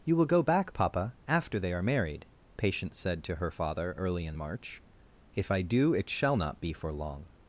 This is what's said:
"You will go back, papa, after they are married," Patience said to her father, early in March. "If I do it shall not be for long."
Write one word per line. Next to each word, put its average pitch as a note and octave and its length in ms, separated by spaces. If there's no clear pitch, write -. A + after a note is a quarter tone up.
"You D#3+ 120
will E3 100
go E3+ 180
back, F3+ 300
papa, F#2 420
after D3 320
they F2+ 140
are F2 100
married," G2+ 440
Patience - 400
said E2+ 260
to F2 120
her E2 160
father, E2+ 420
early F2+ 320
in D#2 120
March. D#2 460
"If - 160
I G2 120
do B2+ 320
it G2 160
shall C#3 260
not D#2+ 240
be E2 140
for D#2+ 180
long." D2 380